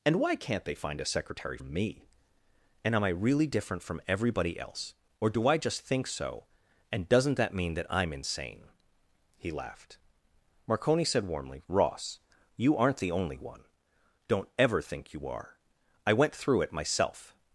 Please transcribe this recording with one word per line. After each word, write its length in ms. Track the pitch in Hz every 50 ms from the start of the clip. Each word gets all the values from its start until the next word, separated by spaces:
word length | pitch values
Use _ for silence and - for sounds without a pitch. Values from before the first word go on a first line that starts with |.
| _
And 140 | 147 160 196
why 160 | 285 349 339
can't 300 | - - - 110 90 -
they 100 | - -
find 240 | - - 76 73 78
a 60 | 78
secretary 520 | - - 82 - - - - - 65 65 62
me? 460 | 67 67 71 87 110 98 - - - _ _ _ _ _ _ _ _ _ _ _ _ _ _ _ -
And 100 | 110 117
am 100 | 107 104
I 40 | 95
really 380 | 87 87 104 123 139 143 156
different 360 | 147 139 135 - - 95 87
from 180 | - - 87 78 -
everybody 520 | - 92 98 113 120 107 95 87 87 82 -
else 360 | - - - - - - - _ _ _ _ _
or 80 | 107 110
do 180 | 107 120 110
I 120 | 131 156 160
just 240 | - 120 - -
think 240 | - - 135 131 127
so, 380 | - - - 71 65 62 - - _ _ _ _ _ _ _ _ _
and 160 | - 107 87
doesn't 280 | - 123 123 127 147 131
that 180 | - 113 -
mean 220 | - 92 90 85 80
that 100 | 85 82 -
I'm 200 | - 92 92 82
insane?" 520 | 73 67 67 - - - 69 57 52 - - - _ _ _ _ _ _ _ _ _ _ _ _ _
He 140 | _ - 170
laughed. 480 | 156 143 127 117 - - - _ - _ _ _ _ _ _ _ _ _ _ _ _ _ _
Marconi 380 | - 110 - - 151 156 170 165
said 240 | - - 123 104 92
warmly, 340 | 80 73 67 65 67 78 - -
"Ross, 520 | 87 98 87 65 - - - - - - _ _ _ _ _ _ _
you 180 | - 113 143 156
aren't 220 | 110 117 139 135
the 140 | - - 90
only 260 | 85 92 92 78 67
one; 300 | 67 - - - - - _ _ _ _ _ _ _ _ _ _ _ _ -
don't 200 | 113 98 95 _ _ -
ever 220 | 127 127 107 78
think 320 | - - 76 69 69 -
you 140 | - 76 69
are. 320 | 65 62 55 - - - _ _ _ _ _ _ _ _ _ _
I 80 | 104 107
went 200 | 117 147 151 -
through 280 | - - - 131 95
it 100 | 76 -
myself. 640 | - 76 76 - - - 82 - - - - - _ _ _ _